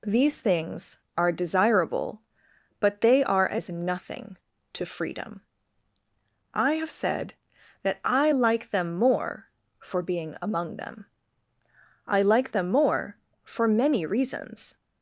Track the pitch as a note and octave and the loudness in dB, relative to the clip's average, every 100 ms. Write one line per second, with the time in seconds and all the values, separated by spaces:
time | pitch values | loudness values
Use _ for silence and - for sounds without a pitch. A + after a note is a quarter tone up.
0 | G#3 A3 C#4+ - G#3+ E3+ E3 F3 - - | 0 2 2 2 0 0 -2 -4 -6 -6
1 | _ - F3 E3+ F3 F#3 G#3+ G#3+ E3 - | _ -2 0 0 0 2 4 4 2 -2
2 | - G#3+ _ _ _ _ _ _ G3+ G#3 | -4 -8 _ _ _ _ _ _ 0 4
3 | A3+ C4+ C4+ F#3+ F#3+ F3 - E3+ F3 F3+ | 4 4 4 2 2 0 -6 -4 -4 -4
4 | - - - F#3 _ _ _ - F3+ - | -8 -12 -12 -18 _ _ _ -10 -10 -6
5 | E3 - - G3 _ _ _ _ _ _ | -6 -6 -12 -14 _ _ _ _ _ _
6 | _ _ _ _ _ - B3 D#4 D#4+ - | _ _ _ _ _ -2 0 0 -2 -2
7 | F3 D#3 F3+ - _ _ - _ G3 - | -2 -2 -6 -12 _ _ -20 _ -6 -2
8 | - B3+ D4+ C#4 A#3 A#3 - F#3+ E3+ E3+ | 0 2 2 4 2 0 -2 -2 -2 2
9 | B3 F#3 E2+ - - _ _ _ - F3+ | 2 2 -2 -8 -16 _ _ _ -4 -4
10 | E3+ F3 D#3+ - G3+ F3+ F3 - - - | -2 -4 -4 -6 -4 -2 -4 -8 -10 -12
11 | - _ _ _ _ _ _ _ _ _ | -20 _ _ _ _ _ _ _ _ _
12 | - G3 G3+ A3+ C4 G3+ F3+ A#3+ D#4 C3+ | 0 2 4 2 2 -4 0 2 2 0
13 | D2+ - _ _ - - A3+ G#3+ C#4+ B3+ | -4 -14 _ _ -14 -2 2 4 2 2
14 | D#3+ A3+ C4+ - - - - - _ _ | 0 0 0 -4 -10 -10 -12 -12 _ _